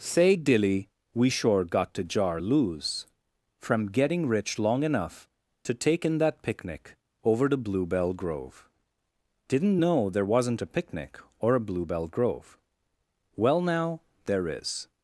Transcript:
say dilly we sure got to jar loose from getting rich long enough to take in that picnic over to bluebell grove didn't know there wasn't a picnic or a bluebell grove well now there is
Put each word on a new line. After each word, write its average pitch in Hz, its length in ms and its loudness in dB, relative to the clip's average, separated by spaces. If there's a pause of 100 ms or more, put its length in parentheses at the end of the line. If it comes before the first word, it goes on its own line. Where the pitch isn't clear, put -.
say 185 320 4
dilly 107 540 2 (240)
we 123 160 4
sure 107 380 2
got 92 300 -2
to 95 100 -4
jar 85 360 -2
loose 92 680 -2 (520)
from 110 320 -2
getting 143 380 0
rich 110 300 -2
long 117 240 2
enough 127 440 -2 (380)
to - 80 -2
take 156 320 0
in 160 140 0
that 156 240 0
picnic - 540 -8 (280)
over 113 240 4
to 139 80 2
bluebell 92 560 -2
grove 82 560 -8 (800)
didn't 185 320 2
know 165 300 2
there 98 160 0
wasn't 120 360 0
a 98 60 -6
picnic - 540 -8 (180)
or 120 160 2
a 127 60 0
bluebell 87 480 -4
grove 104 500 -4 (800)
well 135 240 2
now 165 400 -2 (240)
there 92 240 0
is - 400 -10 (160)